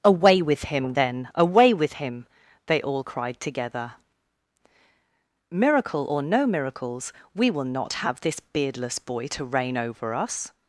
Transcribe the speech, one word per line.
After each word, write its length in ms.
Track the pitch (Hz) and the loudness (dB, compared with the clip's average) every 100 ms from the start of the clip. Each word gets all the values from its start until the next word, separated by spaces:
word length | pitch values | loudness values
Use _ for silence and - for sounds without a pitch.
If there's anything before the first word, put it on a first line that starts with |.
"Away 380 | 208 180 190 190 | 6 6 6 6
with 220 | 156 143 | 2 0
him, 300 | - 143 131 | 0 -4 -2
then, 380 | 127 127 123 127 | 0 0 -2 -6
away 400 | - 170 196 247 | 2 4 8 6
with 200 | 190 151 | 6 0
him!" 320 | - 139 120 - _ _ _ - | -2 -10 -10 -16 _ _ _ -2
they 160 | 156 | 0
all 220 | 135 139 | 0 -4
cried 380 | 131 131 123 120 | -6 -6 -6 -6
together. 540 | 156 131 120 123 120 - _ _ _ _ _ _ _ _ _ _ _ _ _ _ _ | -6 -6 -6 -6 -10 -14 _ _ _ _ _ _ _ _ _ _ _ _ _ _ _
"Miracle 580 | 175 269 294 - 151 139 | 0 4 2 0 -4 -2
or 120 | 147 | -2
no 220 | 143 226 | 0 0
miracles, 680 | 277 170 135 - 123 123 - - - | 2 0 -2 -6 -8 -8 -10 -16 -14
we 160 | 185 247 | 0 0
will 140 | 151 | 0
not 280 | 131 131 - | -2 -4 -4
have 280 | - - 127 | -4 -4 -2
this 180 | 165 - | -4 -6
beardless 600 | _ 156 139 120 123 - | _ -2 -2 -2 -6 -6
boy 280 | - 120 131 | -6 -6 -6
to 160 | - | -8
reign 320 | 131 131 127 127 | -2 -2 0 -2
over 360 | 117 113 113 | -4 -6 -6
us!" 380 | 120 226 - - _ | -4 -4 -8 -12 _